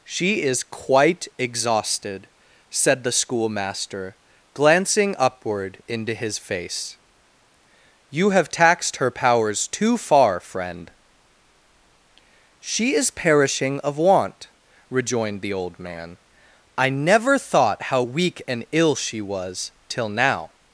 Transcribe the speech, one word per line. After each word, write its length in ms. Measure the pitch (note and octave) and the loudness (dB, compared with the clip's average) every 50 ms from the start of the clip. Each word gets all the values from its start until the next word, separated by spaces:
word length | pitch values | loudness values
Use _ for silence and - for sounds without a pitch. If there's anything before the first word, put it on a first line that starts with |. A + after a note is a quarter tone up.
| _ | _
'She 380 | - - - E3 F#3+ G#3+ - | -10 -6 -2 -2 0 0 0
is 220 | D3 C3+ B2+ - - | -2 -2 -2 -2 -6
quite 640 | _ - - - - C3 C3+ C#3+ E3 F#3+ - - - _ | _ -14 -12 0 4 4 6 6 4 2 0 -8 -16 _
exhausted,' 920 | - B2+ B2 A#2+ A#2 A2 A#2+ A2+ G#2+ G2+ - - - - G#2 G2 F#2+ - _ _ _ _ _ _ _ _ _ | -6 -6 -4 -4 -4 -2 0 0 0 0 -2 -6 -6 -6 -8 -10 -10 -12 _ _ _ _ _ _ _ _ _
said 340 | - - - D3+ C3+ C3 A#2+ | -4 0 2 2 2 2 0
the 80 | B2 | -2
schoolmaster, 1040 | A#2+ - - - C3+ A#2 A2 A2 G#2+ G2+ G2 F#2+ G2 - - - - G2 F#2 F#2 - _ _ _ _ _ _ _ _ | -2 -2 -2 -2 -2 -2 0 -2 -2 -4 -6 -6 -6 -8 -10 -10 -10 -10 -10 -12 -14 _ _ _ _ _ _ _ _
glancing 640 | - C#3+ D3+ E3 F3+ G3 - - G#3+ G3+ G3+ F#3+ | 4 6 6 6 6 4 0 0 0 0 0 0
upward 680 | - C3 B2+ - _ _ A#2 G#2 G2+ F#2+ F#2+ F#2+ - _ | 0 0 0 0 _ _ -6 -4 -4 -6 -8 -10 -14 _
into 260 | - A#2+ A2+ A2 A2 A2+ | -8 -8 -6 -4 -6 -6
his 220 | G2 - A2 G2+ | -6 -6 -6 -6
face. 600 | - - - G2+ F2+ F2 F2 - - - - - _ _ _ _ _ _ _ _ _ _ _ _ _ _ _ _ _ _ _ _ _ _ _ | -8 -6 -6 -6 -6 -6 -8 -8 -10 -10 -12 -14 _ _ _ _ _ _ _ _ _ _ _ _ _ _ _ _ _ _ _ _ _ _ _
'You 220 | C3+ D3+ F#3+ G#3 | -4 0 0 4
have 180 | F#3+ F#3+ D#3 - | 4 2 2 0
taxed 480 | - - E3+ E3 F3 F3 - - - | 2 4 4 4 4 2 -2 -8 -4
her 140 | - D3 B2 | -2 -2 -2
powers 560 | - - C3+ B2 A#2+ A#2 A2 G#2+ G#2 - - | -2 2 2 4 4 4 2 0 -2 -4 -4
too 300 | - - - G#3 A3+ A#3+ | -6 -4 -2 0 0 0
far, 420 | A3 - - D3+ C#3+ B2+ G#2 F2+ F2 | -2 0 4 6 6 6 6 2 -2
friend.' 520 | - - - F#2+ F2+ F2+ F2 F2 E2+ - _ _ _ _ _ _ _ _ _ _ _ _ _ _ _ _ _ _ _ _ _ _ _ _ _ - _ _ _ _ _ _ _ _ | -8 -8 -8 -6 -6 -6 -8 -12 -16 -18 _ _ _ _ _ _ _ _ _ _ _ _ _ _ _ _ _ _ _ _ _ _ _ _ _ -20 _ _ _ _ _ _ _ _
'She 340 | - - - - A3 C4 - | -10 -6 -2 -2 0 2 2
is 180 | C#4+ C4+ - | 0 0 0
perishing 680 | _ - - E3+ D3+ D3 C#3 C#3 - - C3+ C3+ C#3 C#3 | _ 0 2 4 4 4 4 2 0 -2 -4 -4 -4 -4
of 180 | - C#3+ C#3+ | -4 -6 -2
want,' 540 | D3 D#3+ F#3+ G3 D3+ G#2 F#2+ - _ - - _ _ _ _ _ _ _ _ | 2 4 6 6 4 4 -2 -8 _ -20 -20 _ _ _ _ _ _ _ _
rejoined 520 | B2+ C3 B2 A#2 B2 A#2 A2 G#2+ G2+ G2 | -2 -2 -2 0 -2 -2 -2 -2 -4 -6
the 120 | F#2+ G2+ G2 | -6 -4 -4
old 260 | F#2+ F2+ F2+ F2 - | -4 -6 -6 -10 -12
man. 380 | F2+ F2 F2 E2+ E2 E2+ F2 _ _ _ _ _ _ _ _ _ _ _ _ | -14 -12 -12 -12 -12 -14 -16 _ _ _ _ _ _ _ _ _ _ _ _
'I 120 | - C3 C3+ | 0 0 0
never 480 | C3+ C#3 C#3+ E3 G3+ A3+ A3 C4 C#4 | 0 0 2 4 4 4 4 2 0
thought 520 | C4 - - - D#3+ B2+ G#2+ F#2+ - - - | 0 0 2 2 4 4 4 0 -4 -4 -2
how 120 | C3+ B2+ | 0 0
weak 420 | B2 A#2 B2 D#3+ F3+ E3+ - - - | 0 0 0 0 0 0 -2 -6 -8
and 180 | - B2+ A#2 A2+ _ | -6 -6 -6 -6 _
ill 240 | - D#3+ E3 D#3 C3+ | 0 2 2 2 2
she 240 | - - - - A2 | 0 -4 -6 -6 -6
was, 520 | G#2 G2 G2+ F#2+ F2+ F#2+ F#2 - - - _ _ _ _ | -6 -6 -6 -6 -6 -8 -8 -10 -12 -12 _ _ _ _
till 200 | - B2+ A#2 G#2+ | -6 -6 -6 -4
now. 440 | G#2 A2 B2+ C3+ A#2 F2 D#2+ - _ _ _ _ | 0 0 0 0 0 -2 -6 -12 _ _ _ _